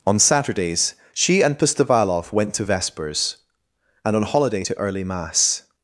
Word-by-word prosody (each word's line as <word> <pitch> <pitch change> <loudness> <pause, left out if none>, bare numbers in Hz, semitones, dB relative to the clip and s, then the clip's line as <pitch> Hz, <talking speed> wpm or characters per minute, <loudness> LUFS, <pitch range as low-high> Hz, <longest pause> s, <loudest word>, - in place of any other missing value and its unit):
On 100 +2 +2
Saturdays 90 - +3 0.2
she 180 +2 +3
and 145 -1 +2
Pustovalov 115 - +1
went 105 0 -1
to 110 - -2
vespers, 90 -7 -3 0.7
and 110 0 0
on 110 - +1
holiday 120 -4 -1
to - - -5
early 95 -1 -5
mass. 90 -3 +1
105 Hz, 145 wpm, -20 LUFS, 90-140 Hz, 0.7 s, Saturdays